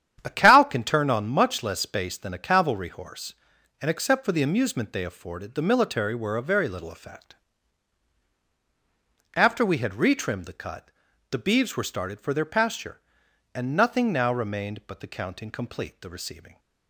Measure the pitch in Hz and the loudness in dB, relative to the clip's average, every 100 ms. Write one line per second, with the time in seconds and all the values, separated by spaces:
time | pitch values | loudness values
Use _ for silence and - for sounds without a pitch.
0 | _ - - - 202 262 277 127 113 151 | _ -14 -10 6 10 10 8 0 0 2
1 | 143 113 104 147 254 - 110 92 - 104 | 2 0 0 2 2 0 -4 -4 -4 -4
2 | 92 - 101 90 - 185 165 101 85 - | -4 -8 -10 -10 2 2 2 -4 -8 -10
3 | 90 - - - _ _ _ _ 143 165 | -16 -14 -14 -16 _ _ _ _ -4 -4
4 | - 262 - 165 139 208 262 - 107 101 | 0 0 2 0 2 2 0 -2 -6 -6
5 | 87 - 92 85 101 147 165 254 214 - | -6 -8 -12 -10 -6 -2 0 2 2 0
6 | 104 120 110 110 139 202 139 90 82 - | -2 -2 -4 -4 0 0 0 -6 -10 -14
7 | - - _ - _ _ _ _ _ _ | -18 -20 _ -20 _ _ _ _ _ _
8 | _ _ _ _ _ _ _ _ _ _ | _ _ _ _ _ _ _ _ _ _
9 | _ _ _ - 214 - 214 143 113 98 | _ _ _ 2 2 4 0 2 -2 0
10 | 208 285 - 98 80 - 95 82 _ _ | 2 2 -2 -6 -8 -12 -12 -12 _ _
11 | _ _ _ 127 190 240 240 - 110 - | _ _ _ -4 0 0 0 -4 -6 -4
12 | 92 104 - 139 156 220 226 - - - | -6 -6 -4 -2 0 0 0 -4 -14 -16
13 | _ _ _ _ _ 127 123 156 240 247 | _ _ _ _ _ -8 -2 2 2 2
14 | 240 147 123 123 104 101 101 104 - - | 0 2 2 0 -2 -4 -6 -8 -12 -14
15 | 101 - 95 90 107 - 120 - 113 _ | -12 -8 -8 -8 -12 -8 -8 -6 -8 _
16 | 92 85 - - - - _ _ | -16 -12 -12 -12 -20 -20 _ _